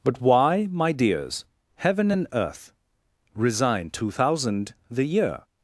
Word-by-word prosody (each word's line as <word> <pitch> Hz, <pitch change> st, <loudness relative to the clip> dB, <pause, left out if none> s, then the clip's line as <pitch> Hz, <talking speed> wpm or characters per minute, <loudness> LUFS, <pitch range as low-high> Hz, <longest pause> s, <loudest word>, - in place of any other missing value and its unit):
"But 130 Hz, -1 st, 0 dB
why, 130 Hz, +11 st, +5 dB
my 165 Hz, -2 st, +1 dB
dears? 125 Hz, -8 st, -1 dB, 0.3 s
Heaven 200 Hz, +4 st, +1 dB
and 190 Hz, -4 st, +1 dB
earth! -, -, -4 dB, 0.6 s
Resign 115 Hz, -6 st, +1 dB
two 110 Hz, +4 st, -4 dB
thousand 115 Hz, -5 st, -1 dB, 0.2 s
the 130 Hz, +3 st, -1 dB
year!" 185 Hz, +10 st, -1 dB
130 Hz, 130 wpm, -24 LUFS, 115-170 Hz, 0.6 s, why